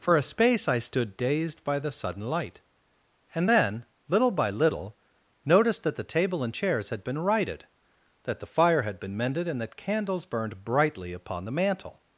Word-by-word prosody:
For 175 -1 +5
a 150 - +2
space 230 - +3
I 120 - +3
stood 120 -3 -2
dazed 150 - -1
by 145 0 0
the 150 +1 -4
sudden 105 -5 -5
light, - - -4 0.7
and 175 +7 +2
then, 120 - +4 0.2
little 245 +7 +4
by 145 - +1
little, 105 - 0 0.5
noticed 200 +9 +5
that 155 - -1
the - - -6
table 180 0 0
and 115 -2 -3
chairs 115 - -1
had 110 -4 -6
been 130 +6 -4
righted, 200 +2 0 0.6
that - - -4
the - - -11
fire 165 0 +4
had 105 -4 -7
been 95 +1 -7
mended, 135 +9 -1
and 130 -7 -3
that 115 - -7
candles 195 -3 -3
burned 110 -4 -5
brightly 115 -7 +1
upon 90 0 -8
the 110 - -8
mantel. 190 +5 -2
150 Hz, 185 wpm, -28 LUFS, 110-180 Hz, 0.7 s, For